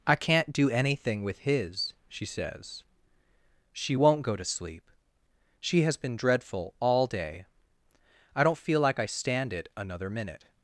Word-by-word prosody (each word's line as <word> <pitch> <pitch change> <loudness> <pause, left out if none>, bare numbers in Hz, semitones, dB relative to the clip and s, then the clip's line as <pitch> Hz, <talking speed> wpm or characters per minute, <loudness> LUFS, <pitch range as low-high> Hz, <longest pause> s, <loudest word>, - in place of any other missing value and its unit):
"I 150 - +8
can't 160 0 +3
do 140 -1 +4
anything 125 -4 0
with 100 -1 -5
his," 100 -9 -1
she - - -9
says. - - -8 0.9
"She 135 - -2
won't 150 +2 +6
go 110 -5 -2
to 95 - -10
sleep. 85 -2 -6 0.7
She 175 -2 +3
has 155 -3 +1
been 125 -5 -6
dreadful 125 -7 0
all 125 +1 +4
day. 90 -7 -7 0.9
I - - +5
don't 160 0 +4
feel 155 0 +1
like 135 -2 +3
I - - +1
stand 130 +2 -2
it 85 -2 -7
another 95 -2 -7
minute." 105 -2 -8
125 Hz, 160 wpm, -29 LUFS, 100-140 Hz, 0.9 s, I